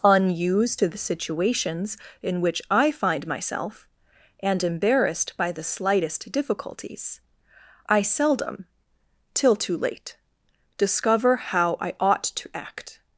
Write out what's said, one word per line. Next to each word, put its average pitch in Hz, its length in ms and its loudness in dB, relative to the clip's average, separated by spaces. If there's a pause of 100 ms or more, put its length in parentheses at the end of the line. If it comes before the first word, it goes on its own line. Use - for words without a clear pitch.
Unused 190 760 4
to 185 100 4
the 160 100 -6
situations 175 960 -2 (260)
in 180 180 -2
which 170 300 0
I 269 220 4
find 170 340 -2
myself, - 640 -6 (520)
and 196 220 0
embarrassed 180 760 0
by 180 140 -2
the 165 140 -8
slightest 185 680 -2
difficulties, - 920 -6 (680)
I 208 140 4
seldom, 285 640 0 (680)
till 233 240 4
too 175 200 -2
late, - 400 -6 (600)
discover 220 600 2
how 175 440 0
I 185 180 -4
ought 196 260 2
to - 300 -8
act. - 500 -12 (140)